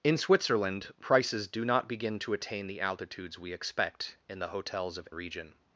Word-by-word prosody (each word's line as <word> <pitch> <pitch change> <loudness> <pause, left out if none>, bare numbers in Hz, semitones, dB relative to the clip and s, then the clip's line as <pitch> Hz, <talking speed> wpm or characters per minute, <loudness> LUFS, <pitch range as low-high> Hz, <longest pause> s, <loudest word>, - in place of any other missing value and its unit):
In 155 +2 +6
Switzerland 100 - +4
prices 125 -5 +4
do 115 +4 -3
not 120 +2 +4
begin 115 -3 -3
to - - -2
attain 105 -1 -3
the 95 -1 -8
altitudes 95 -2 -4
we 90 0 -9
expect - - -2
in 95 - -10
the 90 - -2
hotels 90 -1 -4
of 90 - -11
region. 85 0 -8
100 Hz, 175 wpm, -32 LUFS, 90-115 Hz, -, In